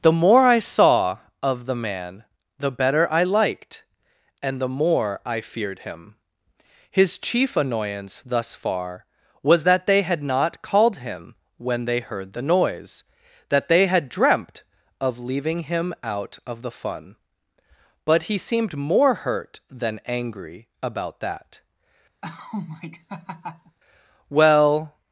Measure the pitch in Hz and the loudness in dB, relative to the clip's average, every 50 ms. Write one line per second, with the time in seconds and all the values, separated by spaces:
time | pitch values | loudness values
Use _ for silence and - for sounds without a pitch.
0 | - 160 165 165 165 185 226 262 262 247 240 233 - - - - 190 156 127 110 | 6 4 4 6 6 6 8 8 8 6 4 4 2 0 4 6 6 6 6 4
1 | 95 90 95 - _ _ _ _ - 135 131 123 120 123 127 120 117 107 98 92 | 2 0 -4 -6 _ _ _ _ -2 -2 -2 -2 -4 -6 -4 -4 -4 -4 -4 -6
2 | 90 90 92 104 117 _ _ _ _ _ _ _ 143 139 123 - 131 131 143 156 | -8 -10 -12 -16 -20 _ _ _ _ _ _ _ -6 -6 -2 0 0 2 2 2
3 | 170 - 156 165 180 180 196 214 214 143 95 _ - _ - - _ _ _ _ | 0 2 0 0 0 0 0 0 0 0 -2 _ -14 _ -18 -18 _ _ _ _
4 | _ _ _ _ _ _ _ _ - 135 135 127 131 127 127 139 156 175 165 135 | _ _ _ _ _ _ _ _ -8 -6 -4 -4 -4 -4 -2 -2 0 2 2 2
5 | 110 104 98 - _ 123 117 113 107 - - 117 104 98 95 - - 98 85 82 | 0 -2 -4 -6 _ -6 -6 -6 -6 -8 -8 -6 -6 -6 -6 -10 -12 -12 -12 -12
6 | 82 104 _ _ _ _ _ _ _ _ _ _ _ _ _ _ _ _ _ 190 | -16 -20 _ _ _ _ _ _ _ _ _ _ _ _ _ _ _ _ _ 2
7 | 190 180 - - - - - 240 262 262 - 165 143 131 120 110 107 101 101 101 | 2 2 2 -2 -2 0 2 2 0 2 0 0 0 0 -2 -2 -2 -4 -6 -6
8 | 98 98 - - - 123 123 117 113 - - - - 110 95 92 90 90 90 92 | -8 -8 -10 -10 -6 -2 -2 -2 0 -2 -6 -4 -4 -4 -2 -2 -4 -6 -10 -14
9 | _ _ _ _ _ _ _ _ - 139 170 165 147 180 180 185 _ - 196 202 | _ _ _ _ _ _ _ _ 2 2 4 4 4 2 2 2 _ 2 2 2
10 | 185 185 180 156 143 139 127 131 147 170 - - - - - 202 220 240 196 143 | 2 0 -4 -4 -2 -2 0 0 0 -2 -4 -10 -10 0 2 4 4 4 2 -2
11 | 123 123 95 85 85 - - _ _ _ _ _ 123 123 123 120 120 117 120 123 | -10 -10 -10 -10 -12 -18 -20 _ _ _ _ _ -4 -4 -2 -2 -2 -2 -4 -4
12 | 113 - 113 98 95 95 101 120 131 147 175 190 165 113 90 85 87 - - - | -4 -6 -8 -8 -8 -8 -10 -8 0 2 2 2 2 0 -2 -6 -10 -12 -12 -12
13 | - _ _ _ _ _ _ _ _ _ 143 143 - - 165 180 196 180 185 180 | -12 _ _ _ _ _ _ _ _ _ 0 0 2 4 4 4 4 4 2 0
14 | 151 123 - 180 233 294 190 123 87 - _ - _ _ _ _ _ _ _ _ | 0 -2 -2 0 2 2 2 0 -2 -12 _ -20 _ _ _ _ _ _ _ _
15 | 135 131 120 123 123 123 131 139 135 156 165 170 156 135 170 170 170 180 165 _ | -4 -4 -4 -4 -6 -4 -4 -4 -2 -4 -4 -4 -6 -4 -4 -4 -4 -4 -8 _
16 | - 117 104 101 101 - - - _ - 120 117 120 123 - - - 107 90 80 | -8 -6 -6 -6 -6 -8 -12 -16 _ -12 -12 -8 -8 -10 -10 -6 -8 -8 -8 -8
17 | 78 90 107 _ _ _ _ _ _ _ _ _ _ _ _ _ _ _ _ _ | -12 -18 -20 _ _ _ _ _ _ _ _ _ _ _ _ _ _ _ _ _
18 | _ - 156 170 - - 214 190 - - 233 233 226 180 - 143 143 147 175 233 | _ 2 2 2 2 -2 -2 -2 0 0 0 0 0 -2 -4 -6 -2 2 4 4
19 | 285 277 226 - - 131 113 98 - _ - - _ _ 127 120 120 110 110 107 | 4 4 2 0 -2 -4 -4 -4 -6 _ -16 -20 _ _ -10 -4 -4 -4 -4 -6
20 | _ 127 123 123 120 120 107 101 87 78 82 101 117 _ _ _ - 123 107 107 | _ -6 -4 -4 -4 -6 -8 -10 -12 -12 -14 -16 -20 _ _ _ -8 -6 -4 -4
21 | 92 85 - _ - 98 85 80 - _ - - _ _ _ _ _ _ _ _ | -6 -6 -8 _ -6 -6 -6 -8 -12 _ -20 -20 _ _ _ _ _ _ _ _
22 | _ _ _ _ - 165 - - - - - 208 160 - 156 - - 156 - - | _ _ _ _ -14 -14 -14 -14 -14 -10 -10 -8 -8 -10 -12 -14 -14 -16 -16 -18
23 | _ _ 202 - - - 175 - _ 170 165 _ _ _ _ _ _ _ _ _ | _ _ -16 -14 -14 -16 -18 -14 _ -16 -16 _ _ _ _ _ _ _ _ _
24 | _ _ _ _ _ _ 139 151 156 156 151 151 151 147 147 156 156 151 _ _ | _ _ _ _ _ _ 4 4 6 6 6 6 6 4 2 0 -2 -8 _ _
25 | _ _ | _ _